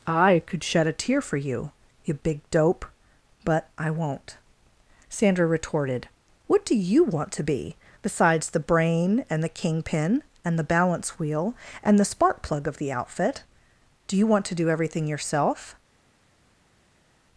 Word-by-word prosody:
"I 165 +1 +5
could 175 -5 -6
shed 160 -3 +3
a - - +1
tear 255 - 0
for 150 - -4
you, 140 0 -5 0.3
you 170 - -2
big 150 +1 -4
dope, 165 +2 +2 0.6
but 160 -1 0
I 155 0 -2
won't," 155 -4 -5 0.7
Sandra 190 -6 +3
retorted. 150 -6 -2 0.4
"What 410 +2 +4
do 320 - +2
you 220 - +5
want - - -3
to - - -4
be, - - -3 0.3
besides 170 -7 +3
the 170 - -1
brain 170 - +2
and 160 0 -1
the - - 0
kingpin 165 - -1 0.2
and 170 -1 0
the 160 - 0
balance 170 +2 +1
wheel 160 +8 -2 0.3
and 210 -1 +6
the 205 - +6
spark 345 - +2
plug 155 0 -4
of 150 - -6
the 140 -3 -4
outfit? 125 -2 -3 0.6
Do 195 - -2
you 205 +3 +5
want 210 -2 +3
to 185 - -5
do 165 -1 +1
everything 160 0 -1
yourself?" 150 - -2
165 Hz, 155 wpm, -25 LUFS, 155-190 Hz, 0.7 s, and